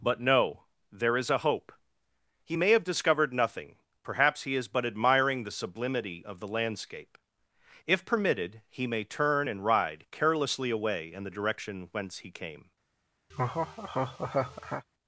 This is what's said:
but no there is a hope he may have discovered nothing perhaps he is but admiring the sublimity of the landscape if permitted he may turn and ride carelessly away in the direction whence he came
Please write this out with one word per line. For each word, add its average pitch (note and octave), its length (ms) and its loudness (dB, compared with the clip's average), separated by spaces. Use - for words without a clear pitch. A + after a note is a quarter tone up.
but A#2+ 180 0
no A#2+ 460 4
there A#2 240 2
is B2 140 0
a C3+ 100 2
hope C#3 320 0
he E3 140 -4
may F3 160 4
have A3 120 6
discovered D#3 500 2
nothing A2 440 -2
perhaps C#3 400 2
he C3+ 120 -4
is B2+ 120 -2
but A#2+ 180 -2
admiring B2+ 580 4
the G2+ 80 -8
sublimity A2+ 760 -6
of G2 140 -12
the G2+ 80 -10
landscape G#2+ 720 -6
if F#3 220 0
permitted A2+ 640 0
he B2+ 180 -4
may A2+ 160 -2
turn D3 460 0
and G2 160 -6
ride F#2 480 2
carelessly C#3+ 580 0
away G#2 420 -2
in F#2+ 120 -8
the G2 60 -6
direction G2+ 600 -4
whence G2+ 260 -6
he F#2+ 120 -14
came E2 400 -14